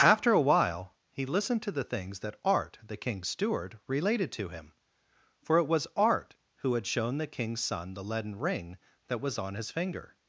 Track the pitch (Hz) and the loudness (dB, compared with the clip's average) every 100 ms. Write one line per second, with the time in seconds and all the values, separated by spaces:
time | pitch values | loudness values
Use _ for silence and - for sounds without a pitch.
0 | 147 220 247 202 135 170 101 85 92 _ | 8 6 6 6 6 6 4 0 -8 _
1 | _ - 131 175 - 233 208 143 123 107 | _ -6 -2 -2 0 -2 -2 -4 -4 -4
2 | 92 98 107 - 190 170 87 - 107 107 | -4 -6 -8 -4 0 2 0 -12 -10 -6
3 | 127 98 87 - 220 135 90 104 - 135 | -4 -4 -6 -4 -2 -2 -4 -12 -4 -2
4 | 185 233 165 - 90 82 76 _ _ _ | 0 0 -4 -4 -6 -8 -14 _ _ _
5 | _ _ _ _ - 165 151 160 - - | _ _ _ _ 2 2 4 0 0 2
6 | 220 110 - - _ _ 135 120 110 - | 4 2 -2 -20 _ _ 0 0 0 0
7 | 113 143 151 - 113 113 - 92 90 95 | 0 -2 -4 -4 -4 -2 -4 -4 -6 -8
8 | 98 113 107 101 151 147 85 90 _ _ | -4 -4 -4 -4 -4 -4 -6 -14 _ _
9 | _ 120 139 117 98 98 113 - 185 113 | _ -2 -2 -2 -4 -4 -6 -4 -4 -4
10 | 62 _ | -10 _